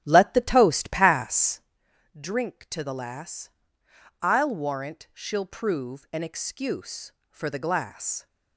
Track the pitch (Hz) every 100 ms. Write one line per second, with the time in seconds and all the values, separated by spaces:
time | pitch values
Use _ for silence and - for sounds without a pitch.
0 | - 165 202 254 - 254 196 - - -
1 | 190 143 113 - - - _ _ _ _
2 | _ 151 147 226 226 _ - 170 139 131
3 | 120 127 170 - - _ _ _ _ _
4 | - _ 175 233 294 190 143 135 139 160
5 | - - - 208 185 - 220 160 123 139
6 | _ 160 165 - - - 269 135 - -
7 | - _ _ _ 151 139 151 180 110 -
8 | - - _ _ _